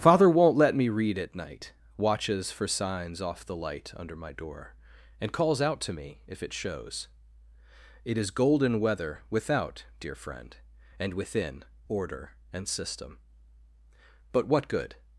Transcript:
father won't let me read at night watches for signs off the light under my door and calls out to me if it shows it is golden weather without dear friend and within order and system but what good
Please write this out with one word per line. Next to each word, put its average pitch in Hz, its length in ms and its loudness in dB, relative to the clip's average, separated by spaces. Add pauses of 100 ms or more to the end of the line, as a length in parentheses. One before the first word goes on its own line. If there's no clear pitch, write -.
father 180 260 10
won't 165 300 8
let 151 160 6
me 127 160 2
read 107 300 0
at - 160 -8
night 78 380 -12 (220)
watches 104 540 0
for - 180 -4
signs 90 540 -4
off 87 240 -6
the 92 100 -8
light 78 400 -8
under 82 200 -10
my 80 160 -12
door 73 420 -12 (480)
and 110 100 -4
calls 156 300 0
out 143 180 0
to - 140 -6
me 71 320 -12
if - 160 -12
it - 120 -8
shows 69 560 -8 (960)
it 117 120 -2
is 104 120 -2
golden 131 500 4
weather 92 400 -2 (100)
without 110 540 -2 (160)
dear 69 160 -8
friend 60 400 -14 (440)
and 92 160 -4
within 90 500 -4 (220)
order 82 460 -6 (200)
and 95 140 -8
system - 520 -8 (1120)
but 120 160 2
what 139 180 2
good 82 300 -4 (220)